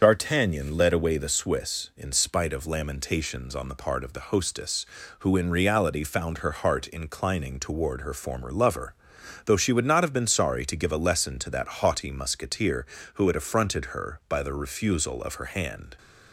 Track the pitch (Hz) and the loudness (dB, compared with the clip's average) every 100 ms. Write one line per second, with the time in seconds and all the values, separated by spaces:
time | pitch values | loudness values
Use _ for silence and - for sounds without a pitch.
0 | 107 107 - 151 107 76 69 78 87 85 | 8 6 2 2 2 0 -4 4 4 6
1 | 82 78 73 - - 71 - - - - | 2 0 -2 -2 0 -2 -2 -8 -8 -12
2 | 71 - - 87 82 69 73 78 73 69 | -2 0 0 0 -2 -2 -4 -4 -4 -6
3 | - 82 76 64 62 67 65 69 78 64 | -2 -2 -2 -8 -8 -8 -8 -6 -4 -4
4 | 64 - - 101 - - - - - - | -4 -12 0 0 0 -6 -6 -6 -6 -14
5 | - - 95 92 87 87 98 110 85 76 | -18 -4 2 2 2 2 4 4 2 0
6 | 76 - 82 78 78 - 90 71 - 82 | -2 -2 -2 -4 -4 0 0 0 -4 -10
7 | 76 - 95 92 67 65 - 78 76 64 | -10 -4 -2 0 -4 -8 -6 -2 -2 -2
8 | 69 65 - 64 62 80 120 62 - - | -6 -8 -6 -6 -6 4 4 2 -8 -14
9 | - - - - - 101 - 120 123 160 | -20 -20 -18 -6 4 4 6 4 6 4
10 | 170 131 117 - 80 62 65 - 82 78 | 4 0 2 4 2 0 -4 -2 0 2
11 | 87 - - 64 - 65 - - 95 76 | 2 2 0 -4 -4 -4 -4 2 2 2
12 | 69 67 67 - 71 - 101 64 - - | -6 -6 -4 -6 -6 0 0 0 -6 -14
13 | - - 95 78 - 113 104 80 67 - | -12 2 4 4 2 2 2 0 -4 -6
14 | 50 - _ 73 71 71 73 - 110 85 | -8 -10 _ -2 -2 -4 -6 -2 2 2
15 | 71 62 - - - 98 73 50 50 - | 0 -4 -8 -8 -6 -4 -4 -6 -14 -20
16 | - - - | -20 -20 -20